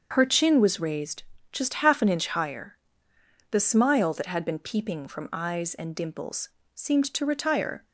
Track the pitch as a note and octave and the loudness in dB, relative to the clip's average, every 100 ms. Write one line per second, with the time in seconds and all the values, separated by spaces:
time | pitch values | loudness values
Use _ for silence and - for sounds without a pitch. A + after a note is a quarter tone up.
0 | _ - C4 - D#4+ D4 G#3 - D#3+ D3+ | _ 2 4 4 6 6 6 2 -4 -4
1 | D3+ - - - - - C4 - D4+ C#4+ | -8 -10 -14 -18 -14 -6 -6 4 4 6
2 | G#3 E3+ - E3+ D3+ A#2+ G3+ _ _ _ | 2 2 -2 -4 -4 -8 -14 _ _ _
3 | _ _ _ _ _ G#3+ G3 A3 B3+ C#4+ | _ _ _ _ _ 0 4 4 4 4
4 | E3+ D#3 - F3 E3 D#3+ - G#3+ G#3+ D#3+ | 2 0 -4 -4 -4 -6 -4 -4 -4 -8
5 | C#3 - - D#3+ E3+ F3 E3+ - E3 E3 | -8 -10 -8 -6 -4 -4 -6 -6 -8 -6
6 | E3 - - - - _ _ - - C#4+ | -6 -6 -8 -8 -12 _ _ -14 0 2
7 | C#4 - C#4+ C#4+ D#4 C#4 - - _ | 2 -2 -2 -2 -2 -2 -2 -8 _